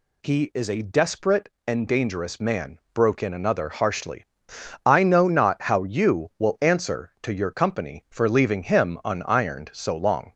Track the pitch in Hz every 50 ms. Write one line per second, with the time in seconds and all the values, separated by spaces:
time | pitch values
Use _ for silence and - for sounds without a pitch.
0 | _ _ _ _ - - 143 147 151 - _ 127 120 104 104 110 107 98 - 143
1 | 165 - - - - 190 196 196 - - _ _ _ - 117 120 113 - 123 131
2 | 131 110 92 87 85 87 - - 107 113 113 95 76 67 82 - _ _ _ 113
3 | 117 110 98 - 110 98 90 90 90 107 110 92 78 78 - - 113 107 101 -
4 | - - - - - _ _ _ _ _ - - - - - - _ 123 139 170
5 | 190 185 180 175 180 185 170 151 117 98 92 _ - - 113 95 92 95 104 151
6 | 214 196 110 85 80 - _ _ 107 107 - _ 143 160 180 175 - - 90 58
7 | - - _ _ - 123 104 92 101 90 - - 170 190 190 - 87 71 73 85
8 | _ _ - - 117 107 113 135 135 107 107 95 92 - 202 185 110 87 85 -
9 | - 107 95 87 - - 110 123 113 82 71 69 76 - - - - 107 85 82
10 | 87 104 95 67 - - _